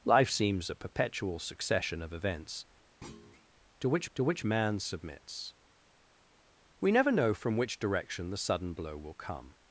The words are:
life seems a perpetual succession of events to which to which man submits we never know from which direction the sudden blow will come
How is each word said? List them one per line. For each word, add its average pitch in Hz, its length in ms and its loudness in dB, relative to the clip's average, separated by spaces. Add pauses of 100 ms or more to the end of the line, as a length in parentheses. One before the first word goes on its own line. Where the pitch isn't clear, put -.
life 123 280 8
seems 98 400 0
a - 40 -6
perpetual 101 640 -2
succession - 640 -2
of 80 100 -8
events 85 540 -6 (1120)
to 131 100 -2
which 151 240 0
to 131 100 -2
which 160 220 0
man 107 340 2
submits - 760 -10 (1300)
we 196 100 4
never 262 180 6
know 127 240 4
from 110 220 0
which 120 240 0
direction 92 500 -2
the 95 60 -4
sudden 90 380 -2
blow 78 240 -8
will 76 160 -12
come 64 400 -12 (160)